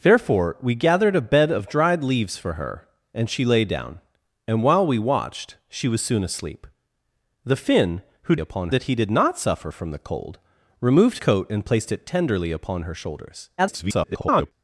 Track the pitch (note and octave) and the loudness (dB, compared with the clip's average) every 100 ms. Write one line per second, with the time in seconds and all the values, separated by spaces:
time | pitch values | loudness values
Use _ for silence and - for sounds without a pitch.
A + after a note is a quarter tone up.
0 | E3 A#3 - G#2 E2+ - B2+ A#2 D#3 F3+ | 6 4 4 0 0 -2 -2 0 2 4
1 | G#3+ F#3+ A2 C#3+ D3+ A2 G2 D3 E3 F3 | 2 2 2 4 4 0 -2 0 2 0
2 | C3+ B2+ G2+ - F#2 D#2 C2+ G1+ _ _ | 0 0 -2 -4 -8 -6 -8 -8 _ _
3 | _ - A2+ - A#2+ A#2 G#2 D2+ A#1+ E2+ | _ -4 -4 0 2 2 2 -4 -6 -14
4 | _ _ _ _ - A2+ A#2+ F3+ F3 A#2 | _ _ _ _ -2 2 4 4 2 0
5 | A2+ C3+ A#1+ - - - _ - A#2+ A2+ | 0 -2 -4 -12 -18 -20 _ -4 -2 -2
6 | - A2+ F2+ - D#2 - - _ _ _ | 0 -2 -2 -6 -10 -12 -20 _ _ _
7 | _ _ _ _ A#2+ C3+ - C4 F#2+ E2+ | _ _ _ _ -2 -2 2 2 2 -2
8 | _ _ - D#3+ D#2+ G2+ F2 B2+ - A#2+ | _ _ -2 0 0 -6 -2 -2 0 -2
9 | G2+ A#2+ D4 - - E2 D#2+ - E2+ D2 | 0 2 0 0 -2 -2 -6 -10 -10 -10
10 | - D2 - - _ _ _ _ B2 D3 | -8 -8 -8 -16 _ _ _ _ 4 6
11 | A#3+ - - G2 F2+ G#2 - A2+ - G#2 | 6 2 2 2 0 -6 0 -2 -2 -8
12 | - F3+ E3 F#2+ E2+ D#2+ - F2+ E2 D#2+ | -4 -4 0 0 -2 -4 -6 -6 -6 -8
13 | F#2 D2 - - - - F#3+ - F#2 G2+ | -10 -12 -14 -20 -16 -2 -2 -2 -2 -2
14 | - - - G#3+ D2 _ | -2 -4 0 0 -2 _